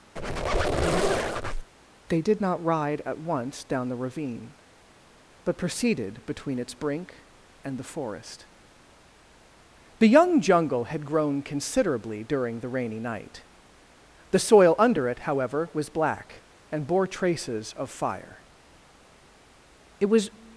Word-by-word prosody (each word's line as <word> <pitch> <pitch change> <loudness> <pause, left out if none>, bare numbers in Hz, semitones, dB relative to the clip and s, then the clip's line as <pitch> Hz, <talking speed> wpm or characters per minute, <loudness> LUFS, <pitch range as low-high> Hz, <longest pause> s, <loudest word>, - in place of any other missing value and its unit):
They 170 -3 +1
did 215 +3 +2
not 180 -4 -1
ride 150 -3 0
at 130 - -5
once 150 -4 -5
down 125 -4 -3
the 125 - -5
ravine, 125 -2 -8 0.9
but 175 - -2
proceeded 175 - -2
between 145 -3 -6
its 125 +1 -7
brink 150 +6 -7 0.4
and - - -7
the - - -10
forest. - - -10 1.5
The 225 - +9
young 315 +4 +8
jungle 160 - +3
had 150 -1 -7
grown 145 -2 0
considerably 140 - -2
during 120 -2 -3
the 125 - -8
rainy 120 -4 -4
night; 115 -4 -9 0.9
the 190 - +5
soil 190 -3 +9
under 220 - +4
it, 120 - -6
however, 145 +2 -2
was 150 -1 -3
black 155 -3 -3 0.3
and 150 -3 -4
bore 185 +1 +2
traces 130 - -3
of - - -7
fire. - - -7 1.6
It 200 - +4
was 215 0 +4
150 Hz, 120 wpm, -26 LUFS, 125-180 Hz, 1.6 s, The